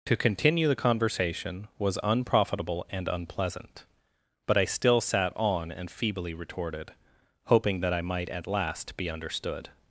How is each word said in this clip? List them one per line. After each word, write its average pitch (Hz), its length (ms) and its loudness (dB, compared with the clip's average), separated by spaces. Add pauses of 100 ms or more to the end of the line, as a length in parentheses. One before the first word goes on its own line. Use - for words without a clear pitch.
To 123 100 4
continue 156 520 4
the 139 80 4
conversation 104 920 0 (100)
was 98 260 0
unprofitable 101 880 0
and 92 180 -4
unpleasant, 90 800 -4 (600)
but 104 100 4
I 98 80 4
still 120 360 2
sat 95 340 0
on 87 360 0
and 87 180 -8
feebly 95 440 -4
retorted, 80 580 -8 (560)
hoping 104 340 6
that 90 120 2
I 85 80 0
might 90 280 -4
at 87 180 -8
last 92 500 -4
be 87 120 -4
understood. 80 600 -6 (220)